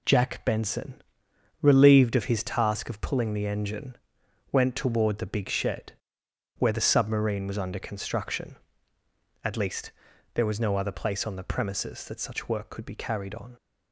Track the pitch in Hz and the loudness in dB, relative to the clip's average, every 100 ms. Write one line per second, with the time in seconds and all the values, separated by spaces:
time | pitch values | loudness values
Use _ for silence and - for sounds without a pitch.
0 | - 131 127 - - 110 110 - - - | 4 4 4 -2 -2 0 -2 -6 -8 -14
1 | _ _ _ _ _ _ 143 135 143 139 | _ _ _ _ _ _ 6 10 10 10
2 | 120 120 - 110 - - 110 107 - 104 | 8 2 0 -2 -2 0 0 0 -6 -8
3 | - 123 113 104 104 104 101 107 127 - | -4 -2 -2 -2 -2 -2 -4 -6 -10 -16
4 | _ _ _ _ _ 135 127 - 127 113 | _ _ _ _ _ 2 2 0 0 2
5 | 110 104 101 107 98 - 120 - - - | 0 0 -4 -4 -4 -4 -4 -4 -12 -20
6 | _ _ _ _ _ _ 117 107 - 131 | _ _ _ _ _ _ 0 2 2 2
7 | 107 110 107 101 98 98 92 95 - 98 | 2 0 0 -2 -2 -4 -4 -6 -8 -10
8 | - 107 - - - - _ _ _ _ | -4 -4 -4 -8 -10 -16 _ _ _ _
9 | _ _ _ _ 113 107 98 - - _ | _ _ _ _ -6 -2 -4 -4 -12 _
10 | - _ _ - 110 107 110 98 98 - | -20 _ _ -2 -2 0 0 0 -2 -4
11 | 110 98 110 95 - - 104 98 - - | -4 -4 -6 -6 -6 -4 -4 -4 -8 -10
12 | - 110 - - - 110 - - 113 110 | -12 -10 -8 -8 -4 -6 -6 -12 -10 -10
13 | - 110 98 104 120 120 _ _ _ | -6 -6 -6 -10 -14 -18 _ _ _